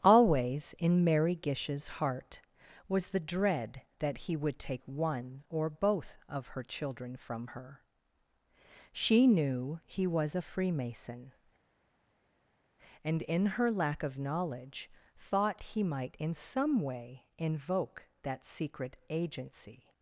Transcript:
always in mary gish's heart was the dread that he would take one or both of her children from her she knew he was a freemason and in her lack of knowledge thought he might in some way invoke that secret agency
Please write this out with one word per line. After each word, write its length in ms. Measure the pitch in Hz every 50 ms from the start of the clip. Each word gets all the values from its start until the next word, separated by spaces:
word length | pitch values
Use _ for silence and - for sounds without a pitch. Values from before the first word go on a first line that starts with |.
| -
always 680 | 190 214 233 240 196 151 131 123 123 131 147 - - - -
in 240 | 170 165 175 180 175
mary 320 | 170 160 151 156 170 175
gish's 640 | 160 - 147 139 - - - 139 143 - - - -
heart 420 | 160 139 127 131 - _ - - _ _ _ _ - - - - - -
was 200 | 190 190 180 -
the 100 | - 190
dread 640 | 160 151 170 185 202 202 175 131 117 110 120 127 _ _ _ _
that 180 | 156 147 127 -
he 160 | - - 170
would 220 | 147 147 151 135
take 240 | - - - 131 127 _
one 560 | - 135 143 160 160 147 123 123 127 131 139 -
or 220 | _ 170 156 156 160
both 480 | 151 - 202 202 214 175 - - - - -
of 220 | - 143 139 127
her 160 | - - 131 123
children 540 | - - - 151 139 127 - 127 123 127
from 300 | 127 - - 120 113 120
her 340 | 120 - - 127 131 143 - _ _ _ _ _ _ _ _ _ _ _ _ _ _ _ _ _ - - - - _ _
she 340 | - - - 220 233 262
knew 540 | 262 220 175 143 139 131 123 127 135 160 165 _
he 240 | _ - - 185
was 280 | 180 165 160 151 151 -
a 60 | 180
freemason 920 | - - - 190 185 185 170 147 123 120 117 - - - 120 123 127 131 _ _ _ _ _ _ _ _ _ _ _ _ _ _ _ _ _ _ _ _ _ _ _ _ _ _ _ _ _ _ - - - _ _
and 180 | 151 160 160
in 240 | - - 165 175 196
her 240 | 208 185 - 240 240
lack 320 | 226 196 160 147 147 -
of 160 | - 139 131 135
knowledge 720 | 139 139 151 170 185 160 123 127 127 139 - - - - - - _ _ _
thought 460 | - - - - 196 208 214 185 -
he 220 | - - - 220 208
might 320 | 175 147 135 127 147 - -
in 160 | 156 160 165
some 460 | - - - - 262 277 302 294 226
way 460 | 151 135 127 123 120 120 131 131 _ _ _ -
invoke 680 | 165 160 156 147 135 165 185 190 147 - _ - - _ _ _ -
that 200 | 139 131 - -
secret 520 | - - - 160 143 - - 131 127 - - _ _
agency 760 | 151 160 175 160 - - 127 135 - - - 104 113 - _ _ _ _